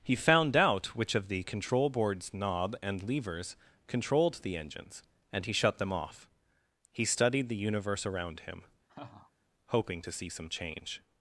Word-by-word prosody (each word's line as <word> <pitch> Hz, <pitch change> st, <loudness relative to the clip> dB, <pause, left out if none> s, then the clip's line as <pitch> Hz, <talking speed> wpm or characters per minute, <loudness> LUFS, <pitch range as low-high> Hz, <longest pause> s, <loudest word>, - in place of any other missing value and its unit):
He 130 Hz, -, +2 dB
found 160 Hz, +1 st, +6 dB
out 95 Hz, -9 st, +5 dB
which 115 Hz, +1 st, -1 dB
of 100 Hz, -4 st, 0 dB
the 95 Hz, -2 st, -3 dB
control 125 Hz, +9 st, +1 dB
board's 100 Hz, -7 st, -2 dB
knob 100 Hz, +1 st, -2 dB
and 100 Hz, 0 st, -5 dB
levers 95 Hz, -, -4 dB, 0.3 s
controlled 140 Hz, +8 st, +2 dB
the 90 Hz, -2 st, -5 dB
engines, 75 Hz, -4 st, -12 dB, 0.3 s
and -, -, -3 dB
he -, -, -3 dB
shut -, -, +4 dB
them 95 Hz, -2 st, -2 dB
off. 85 Hz, -4 st, -7 dB, 0.6 s
He 115 Hz, -, -1 dB
studied 120 Hz, +3 st, +3 dB
the 115 Hz, -, -3 dB
universe 105 Hz, -1 st, -2 dB
around 85 Hz, -5 st, -5 dB
him, -, -, -12 dB, 1.0 s
hoping 95 Hz, -8 st, -1 dB
to 85 Hz, -, -10 dB
see 90 Hz, -, -6 dB
some 80 Hz, -1 st, -10 dB
change. 80 Hz, -1 st, -7 dB
100 Hz, 160 wpm, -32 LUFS, 90-120 Hz, 1.0 s, found